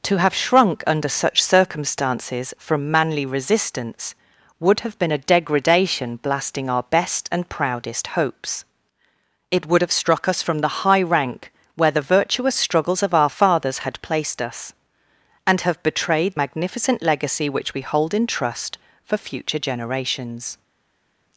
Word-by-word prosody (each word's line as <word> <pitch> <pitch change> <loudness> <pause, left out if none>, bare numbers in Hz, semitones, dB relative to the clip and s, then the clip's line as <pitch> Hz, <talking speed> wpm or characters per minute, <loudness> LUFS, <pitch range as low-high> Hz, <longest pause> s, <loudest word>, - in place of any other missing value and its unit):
To 200 - +1
have 190 +1 +3
shrunk 250 -6 +4
under 155 -1 +1
such 140 - +3
circumstances 140 -8 +1
from 150 -2 -3
manly 160 -3 +2
resistance 130 - -2 0.4
would 195 +5 +3
have 225 -2 -8
been 175 -5 0
a 150 - +1
degradation 160 -3 +2
blasting 135 +1 -4
our 125 0 0
best 165 +7 0
and 175 0 -3
proudest 120 -6 -3
hopes; - - -3 0.9
it 180 -3 +1
would 175 +2 +4
have 175 - 0
struck 165 -1 +2
us 185 -2 +1
from 160 -3 -2
the 150 +5 -2
high 195 0 +6
rank 160 -8 -1 0.2
where 160 -1 +4
the 150 -2 -2
virtuous 250 +7 +2
struggles 180 +3 +1
of 195 - -1
our 150 -3 +5
fathers 160 -5 +2
had 135 - -7
placed 155 -5 -3
us, 120 -1 -7 0.7
and 185 -1 +4
have 175 -1 -2
betrayed 165 +3 0
magnificent 180 - -1
legacy 150 -2 0
which 140 - -4
we 135 - -4
hold 150 +5 -1
in 225 +3 +2
trust - - -4 0.3
for 210 - -1
future 155 -6 -5
generations. 125 -2 -4
155 Hz, 145 wpm, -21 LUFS, 135-180 Hz, 0.9 s, high